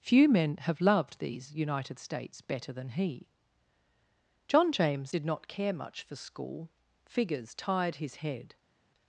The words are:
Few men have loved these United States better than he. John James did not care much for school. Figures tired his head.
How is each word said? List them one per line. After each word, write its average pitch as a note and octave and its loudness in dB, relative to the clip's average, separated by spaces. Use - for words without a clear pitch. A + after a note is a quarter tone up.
Few C4+ 8
men E3+ 4
have E3 -2
loved F#3 2
these C#3 -8
United D3 -4
States - -10
better C3+ -6
than B2+ -8
he. D3 -4
John E4 6
James C#3 0
did D#3 -4
not D#3+ -4
care G3+ -4
much C3+ -10
for C#3+ -14
school. C#3 -12
Figures D#3+ -4
tired F3+ -2
his C#3+ -8
head. C3+ -8